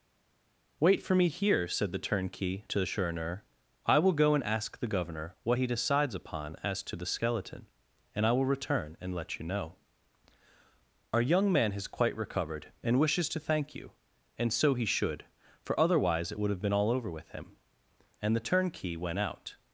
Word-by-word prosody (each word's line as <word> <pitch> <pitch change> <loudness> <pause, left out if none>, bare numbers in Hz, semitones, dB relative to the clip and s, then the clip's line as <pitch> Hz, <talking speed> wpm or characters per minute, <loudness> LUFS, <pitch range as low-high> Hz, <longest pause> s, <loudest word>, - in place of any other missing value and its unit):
"Wait 185 +5 +6
for 185 - +1
me 180 -1 +6
here," 175 - +2
said 95 +2 -1
the 95 - -3
turnkey 95 0 -2
to - - 0
the 95 - +2
Chourineur. 85 -1 -3 0.4
"I - - +6
will 185 +4 +5
go 150 -1 +5
and 145 -2 +3
ask 110 +1 -2
the 120 - -2
governor 85 -4 -4
what 120 +2 +2
he 130 - +2
decides 135 +2 +1
upon 80 -4 -7
as 95 -1 -3
to - - -6
the 90 +1 -8
Skeleton, 115 +1 -2 0.5
and 105 +1 +2
I - - +4
will 130 +2 +3
return 130 - -1
and 90 0 -5
let 85 -2 -5
you 80 - -8
know. 90 -2 -4 1.4
Our 120 - +5
young 180 +10 +4
man 130 - +4
has 100 0 -5
quite - - 0
recovered, 75 -1 -5
and 120 +2 +3
wishes 155 +2 +3
to 160 - -3
thank 150 -1 -1
you, - - -12 0.4
and 120 -1 0
so 145 -3 +4
he 120 -2 -1
should, - - 0 0.4
for - - -3
otherwise 135 - +3
it - - -8
would 105 -1 0
have 100 -1 -3
been 100 -1 +1
all 105 +2 +3
over 120 -5 -1
with 80 -1 -10
him." - - -12 0.7
And 105 +2 +1
the 115 0 -2
turnkey 180 - 0
went 90 +3 -3
out. 105 - -5
110 Hz, 190 wpm, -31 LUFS, 90-145 Hz, 1.4 s, Wait